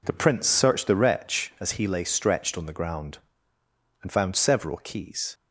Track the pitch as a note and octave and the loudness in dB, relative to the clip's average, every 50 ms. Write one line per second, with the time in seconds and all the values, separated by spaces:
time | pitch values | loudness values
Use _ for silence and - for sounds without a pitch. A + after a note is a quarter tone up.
0 | - - - - - E3 B2+ G#2 - - - - - C3 - - - - G3 F#3+ | -4 -6 -4 2 2 2 4 4 0 0 2 4 4 4 4 2 2 2 4 4
1 | A#2+ B2 F#2+ - - - - - - - _ _ G2 - - - G#2+ G2 F#2 F2 | 4 4 2 0 -4 -6 -4 -4 -4 -6 _ _ -8 -8 -4 -2 -2 -2 -2 -2
2 | F2 - - - - G#2+ F#2 - - - - F#2 E2 D#2 D#2 - E2+ E2+ E2 D#2 | -2 -2 -4 0 2 2 2 2 -2 -6 -6 -6 -8 -8 -6 -6 -4 -4 -4 -6
3 | D2+ D2 C#2+ - _ _ _ _ _ _ _ _ _ _ _ _ _ _ _ _ | -8 -10 -12 -14 _ _ _ _ _ _ _ _ _ _ _ _ _ _ _ _
4 | - F#2 - G#2+ G2 F#2 F#2+ - - - C#3 A#2 - D#2 C#2+ - _ - - G#2+ | -14 -2 0 0 0 2 0 0 4 4 2 2 0 -6 -8 -8 _ -10 -10 -10
5 | - - - - - - - _ _ _ | -10 -8 -10 -8 -8 -8 -10 _ _ _